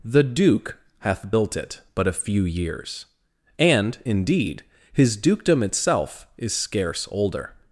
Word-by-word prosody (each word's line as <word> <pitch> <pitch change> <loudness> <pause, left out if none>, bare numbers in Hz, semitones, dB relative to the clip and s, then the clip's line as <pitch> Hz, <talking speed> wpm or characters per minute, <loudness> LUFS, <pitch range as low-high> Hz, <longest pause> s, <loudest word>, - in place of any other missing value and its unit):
The 140 +6 +5
Duke 125 -3 +2 0.2
hath 95 0 -3
built 110 -2 +1
it - - -9
but 95 0 0
a 95 - +1
few 100 +3 -1
years, 85 -1 -6 0.5
and, 125 -8 +4
indeed, 100 -7 -1 0.3
his 125 -6 +4
Dukedom 165 - +3
itself 95 -1 -1
is - - -4
scarce - - -2
older. 100 -2 -4
105 Hz, 130 wpm, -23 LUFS, 95-130 Hz, 0.5 s, The